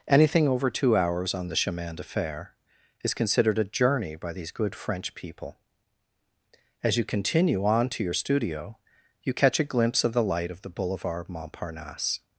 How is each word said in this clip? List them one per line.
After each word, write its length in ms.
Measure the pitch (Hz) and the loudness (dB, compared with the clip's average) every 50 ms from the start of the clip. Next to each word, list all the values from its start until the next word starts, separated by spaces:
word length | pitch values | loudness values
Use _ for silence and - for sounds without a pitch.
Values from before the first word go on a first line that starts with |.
| _ | _
Anything 400 | - 135 143 156 147 - 165 156 | 8 8 8 8 8 6 2 4
over 220 | 143 131 123 139 127 | 4 2 2 0 0
two 280 | - - - 123 110 | 0 2 2 4 4
hours 360 | 98 87 87 87 90 92 92 - | 4 4 2 0 -2 -2 -4 -4
on 140 | 92 90 | -4 -4
the 80 | 87 85 | -4 -4
chemin 400 | - - 101 87 87 85 85 82 | -2 -2 -2 -2 -4 -6 -6 -8
de 80 | 82 80 | -8 -10
fer 500 | - - 110 87 78 73 76 92 - _ _ _ _ _ _ _ _ _ _ - | -6 -4 -4 -2 -2 -6 -8 -10 -14 _ _ _ _ _ _ _ _ _ _ -4
is 100 | - - | -4 -2
considered 460 | - 117 104 - - 110 110 101 110 | -2 -2 0 2 4 4 4 2 2
a 40 | 104 | -2
journey 520 | 104 - - 127 127 143 123 101 80 78 | -2 0 2 2 2 2 2 -2 -4 -6
by 180 | 82 - 85 82 | -6 -8 -8 -6
these 180 | 92 82 82 | -6 -8 -8
good 240 | _ - 110 101 - | _ -2 -2 -2 -2
French 400 | - - - 98 90 - - _ | -6 -6 -4 -4 -4 -6 -10 _
people! 420 | - - 123 - - - 71 - _ _ _ _ _ _ _ _ _ _ _ _ _ _ _ _ _ _ _ _ _ _ _ _ _ - | -10 -12 -12 -10 -10 -12 -12 -12 _ _ _ _ _ _ _ _ _ _ _ _ _ _ _ _ _ _ _ _ _ _ _ _ _ -2
As 140 | 117 101 | 0 0
you 80 | 120 110 | 0 -2
continue 580 | - - 101 98 - - 160 180 175 117 92 98 | 0 -2 -2 -2 0 2 2 2 2 2 2 2
on 260 | 104 110 113 120 127 | 2 2 2 0 -2
to 140 | - - 104 | -2 -4 -4
your 100 | 87 87 | -2 -2
studio, 640 | - - - 139 143 120 90 78 76 78 95 110 _ _ _ _ _ _ _ _ _ _ | -4 -2 0 0 0 0 -2 -4 -6 -8 -10 -14 _ _ _ _ _ _ _ _ _ _
you 100 | 135 123 | -6 0
catch 260 | - - 131 - - | 4 4 4 4 2
a 40 | 151 | -2
glimpse 400 | 143 - 123 117 117 123 - - | 0 2 2 2 2 2 0 0
of 100 | 120 113 | 2 2
the 100 | 123 113 | 2 2
light 280 | 101 85 85 85 87 | 2 0 0 -2 -4
of 120 | 90 90 | -6 -8
the 80 | - 98 | -10 -10
Boulevard 580 | 87 - 95 90 95 90 - 90 85 87 82 | -6 -4 -2 -2 -2 -2 -4 -4 -4 -4 -6
Montparnasse. 920 | - 87 82 82 78 - - 90 85 80 80 80 76 76 - - - - - _ _ _ | -8 -8 -8 -8 -10 -8 -8 -8 -8 -6 -10 -10 -12 -8 -6 -4 -4 -4 -6 _ _ _